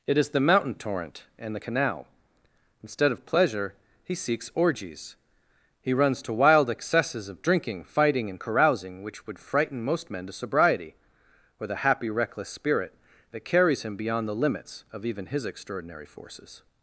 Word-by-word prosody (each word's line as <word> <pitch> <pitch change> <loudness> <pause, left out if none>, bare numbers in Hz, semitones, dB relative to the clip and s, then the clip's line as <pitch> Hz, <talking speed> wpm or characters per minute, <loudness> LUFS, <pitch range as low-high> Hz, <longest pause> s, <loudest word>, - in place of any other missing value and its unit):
It 140 - +2
is 150 - +3
the 145 -1 +1
mountain 175 +9 +4
torrent 95 - -7
and 110 -1 -8
the - - -5
canal. 130 +6 -2 0.8
Instead 110 +7 +1
of 125 - -7
pleasure, 105 - +1 0.3
he 180 - -4
seeks 120 -9 -4
orgies. 115 - -1 0.6
He 130 - -2
runs 135 -1 +2
to 115 - -6
wild 140 +2 +7
excesses 120 -6 0
of 95 - -14
drinking, 175 0 0
fighting, 145 -7 +2
and 95 -1 -11
carousing 95 +1 +2
which 105 +1 -12
would 105 -4 -10
frighten 140 -4 -1
most 165 +6 -2
men 95 -2 -8
to 95 - -12
sobriety - - +2 0.6
or - - -6
the - - -5
happy, 135 -4 +2
reckless 115 +1 -3
spirit - - -2 0.4
that 115 - -11
carries 175 -5 +4
him 105 -3 -7
beyond 115 +1 -3
the 105 - -4
limits 140 +6 -3
of 110 0 -11
even 105 -5 -5
his 140 -1 -4
extraordinary 85 -9 -9
forces. - - -17
115 Hz, 170 wpm, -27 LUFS, 105-145 Hz, 0.8 s, wild